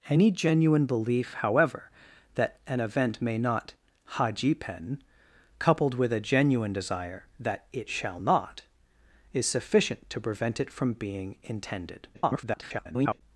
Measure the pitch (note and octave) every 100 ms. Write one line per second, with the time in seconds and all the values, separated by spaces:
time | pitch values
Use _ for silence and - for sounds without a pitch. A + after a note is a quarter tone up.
0 | - D3+ G#3+ F3+ D#3+ D#3+ D#3+ D3+ C3+ A#2+
1 | A2 B2 A#2+ - G#2+ A#2+ D#3 - - -
2 | - - _ - A#2 - - B2+ A2+ C#3
3 | B2+ G#2+ A#2+ A2+ B2 A2+ - _ _ _
4 | - - A#2+ G#2+ C3 D#3 - F2 F2 C#3
5 | _ _ _ _ _ _ - D#3 D3 B2
6 | B2 A2 G#2+ C3+ C#3+ B2+ G#2+ G2 F#2 F2+
7 | F2 F#2 - - A2+ G2+ _ C3 G#2+ -
8 | G#2 F2 G#2 F3 F#2 - _ _ _ _
9 | _ _ _ C#3 - - - G#3+ - A2+
10 | - B2 A2 G#2 A#2 A2+ - - C3 A2+
11 | G#2 G2 F#2+ - - A2 - G2+ E2+ -
12 | - - D#3+ C3+ A#2 G#2+ - A#2 - A#2+
13 | C3+ - _